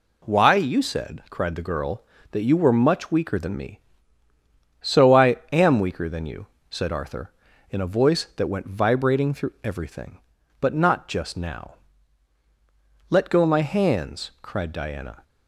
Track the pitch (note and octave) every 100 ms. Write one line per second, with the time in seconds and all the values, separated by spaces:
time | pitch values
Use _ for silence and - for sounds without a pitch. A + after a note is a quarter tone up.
0 | _ _ - G#2 A#2+ G3 B2+ G#3+ C4 -
1 | - D#2 - - F2+ E2 E2+ D#2+ C#2+ F#2
2 | _ _ _ G#2+ A2+ E3 D#3 A#2 C3 F3
3 | - D#3+ D#3+ F#2+ E2+ E2 C2+ - _ _
4 | _ _ _ _ _ _ _ _ - -
5 | C3 C3 C3 A#2+ - D#3+ F3+ B2 F#2 -
6 | E2 E2 D#2+ A1+ G#2 _ _ - F2 D#2
7 | C2+ A#1+ - _ _ _ _ G2 F2+ G#2+
8 | C#3 E3 - - E2 F#2+ - G2 G#2+ C3
9 | C3 C3+ C#3+ C#3+ C#3 _ A2+ F#2+ D#2+ -
10 | A#1+ - _ _ _ _ C3 D3+ F3 -
11 | - F#2+ D#2+ - E2+ A#1 G1+ - _ _
12 | _ _ _ _ _ _ _ _ _ _
13 | _ F3 - F3 E3 D#3 D3+ G3+ F#3+ G#2
14 | C#2+ - - _ - G#2 E2+ D#2+ D2+ C#2+
15 | C2 - _ _